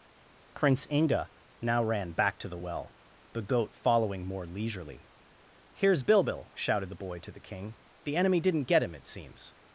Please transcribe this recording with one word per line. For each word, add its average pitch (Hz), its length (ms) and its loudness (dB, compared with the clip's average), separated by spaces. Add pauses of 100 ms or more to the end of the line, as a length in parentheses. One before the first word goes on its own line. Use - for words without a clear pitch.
(540)
Prince 135 360 2
Inga 143 400 2 (300)
now 120 220 0
ran 104 300 -2
back 101 260 2
to - 100 -8
the 87 100 -8
well, 85 380 -6 (380)
the 117 100 -4
goat 113 300 0
following 107 540 2
more 95 200 -6
leisurely. 90 640 -8 (640)
"Here's 190 300 2
Bilbil!" 123 540 2
shouted 101 320 0
the 90 80 -10
boy 90 240 -6
to 90 100 -12
the - 100 -16
King. 104 360 -12 (260)
"The 147 140 -4
enemy 185 240 4
didn't 160 240 0
get 160 180 4
him, 92 100 -4
it 76 140 -12
seems." - 480 -10 (200)